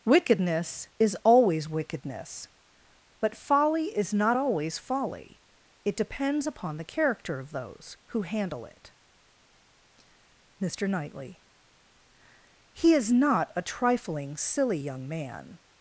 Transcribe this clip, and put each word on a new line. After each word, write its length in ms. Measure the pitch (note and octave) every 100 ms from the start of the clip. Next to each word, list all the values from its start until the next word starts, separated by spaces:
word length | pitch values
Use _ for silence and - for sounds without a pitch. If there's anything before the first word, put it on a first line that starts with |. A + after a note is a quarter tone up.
Wickedness 800 | - D#4+ F4 G#3 F3+ E3 F3 - - _
is 180 | A3 G#3
always 460 | A3 B3 A3+ D#3 D#3
wickedness, 800 | D#3 D3+ D#3 C#3+ A2 F#2 - - _ _ _ _ _ _ _
but 180 | G#3+ -
folly 480 | - C#4+ D4+ D#4+ D#4+
is 180 | G#3 G3+
not 240 | G#3 G#3+ B3
always 420 | C#4 F3 D#3 -
folly., 640 | - C4 A3+ E2+ - - _ _ _ _ G#3
It 100 | G3
depends 500 | G#3 - C#4 D4 D4
upon 320 | - E3+ D3+
the 60 |
character 560 | - - D4+ A3 - C3+
of 120 | C3+
those 460 | D3 A2+ - - - _
who 160 | A3+
handle 420 | E3+ G#3+ F#3+ C3+
it. 280 | G#2 - - _ _ _ _ _ _ _ _ _ _ _ _ _ _ _ _ _
Mister 260 | F#3+ - G3
Knightley, 540 | F#3+ D3 D3 C#3 F#3 _ _ _ _ _ _ _ _ - - _ _ _
he 200 | - E4
is 180 | D#4 G#3+
not 400 | A#3+ C#4+ G3 D#3 -
a 60 |
trifling, 760 | - - B3 B3 - D3+ C#3 D#3
silly 420 | - - C4 E3
young 320 | C#3 C3 C3
man. 480 | D#3+ C3+ F#2+ C2+ F3 _ _